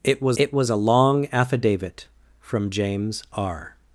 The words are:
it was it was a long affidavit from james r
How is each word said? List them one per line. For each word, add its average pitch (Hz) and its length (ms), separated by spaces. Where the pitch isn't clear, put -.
it 135 160
was 127 200
it 143 160
was 135 180
a 110 80
long 131 560
affidavit 113 720
from 101 320
james 101 500
r 85 420